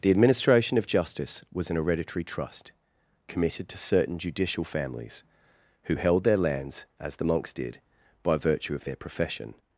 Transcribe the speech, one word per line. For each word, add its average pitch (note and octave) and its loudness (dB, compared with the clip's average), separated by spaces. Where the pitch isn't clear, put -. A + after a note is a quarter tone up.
The G2 4
administration A#2+ 6
of G#2 -2
justice - -2
was F2 -4
an E2+ -2
hereditary E2 -2
trust, - -8
committed F2 -2
to - -8
certain F2 2
judicial F2 -4
families, B1+ -6
who E2 0
held F2+ 2
their G#2+ 4
lands, C#2 -2
as D2 -8
the E2 -4
Monks E2 0
did, B1 -8
by E2 2
virtue D2 0
of C#2+ -6
their - -6
profession. - -6